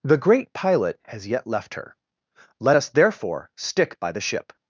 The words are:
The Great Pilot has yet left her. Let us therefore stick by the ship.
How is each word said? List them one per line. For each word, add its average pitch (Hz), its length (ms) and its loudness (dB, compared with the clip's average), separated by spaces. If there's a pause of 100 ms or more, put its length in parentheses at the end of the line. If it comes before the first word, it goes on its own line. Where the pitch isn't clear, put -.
The 143 140 4
Great 220 360 2
Pilot 139 500 0
has 104 240 -16
yet 117 200 -4
left 110 280 -6
her. - 220 -14 (640)
Let 135 160 4
us 143 160 0
therefore 127 680 0
stick - 420 -2
by 87 140 -6
the 101 80 -8
ship. - 320 -6 (180)